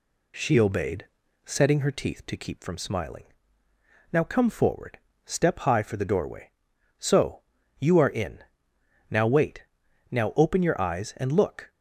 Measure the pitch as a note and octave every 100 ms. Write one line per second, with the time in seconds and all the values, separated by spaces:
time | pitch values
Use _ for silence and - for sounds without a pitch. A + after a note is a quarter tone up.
0 | _ _ _ - - C#3 G#2 F#2+ C#2 F#2+
1 | - _ _ _ - - C#3 D3 C#3 -
2 | - - - - - - - E2+ - F#2
3 | D#2 - - _ _ _ _ _ _ _
4 | _ E3+ E3 - A#3+ - G#2 - - -
5 | _ _ - - E3 E3 - A#2 G#2 G2+
6 | G2 F#2+ C#2 G#1+ - _ _ _ _ _
7 | - F#3+ - - _ _ _ _ C#3+ F3
8 | C3+ A2+ F2 - - _ _ _ _ _
9 | _ A2 A2+ C#3+ - - _ _ _ _
10 | _ A#2+ G#2+ - D#3+ F#3+ F3 - F2+ F2
11 | A2 - C3 D#3+ G3 - - _